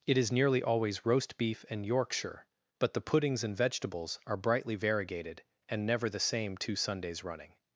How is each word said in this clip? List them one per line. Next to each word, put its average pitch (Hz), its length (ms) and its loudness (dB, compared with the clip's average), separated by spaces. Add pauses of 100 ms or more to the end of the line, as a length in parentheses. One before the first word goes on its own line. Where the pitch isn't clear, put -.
It 135 100 6
is 113 140 2
nearly 131 320 4
always 113 420 0
roast 123 320 2
beef 113 320 -2
and 104 160 -4
Yorkshire, 117 640 -2 (320)
but - 160 0
the 113 60 2
puddings 143 420 2
and 107 120 -2
vegetables 92 720 -2
are 107 120 -2
brightly 117 360 2
variegated 95 680 -2 (260)
and 107 160 -2
never 113 240 2
the 101 100 -4
same 104 380 -2
two 104 180 -2
Sundays 90 480 -4
running. 80 300 -10 (220)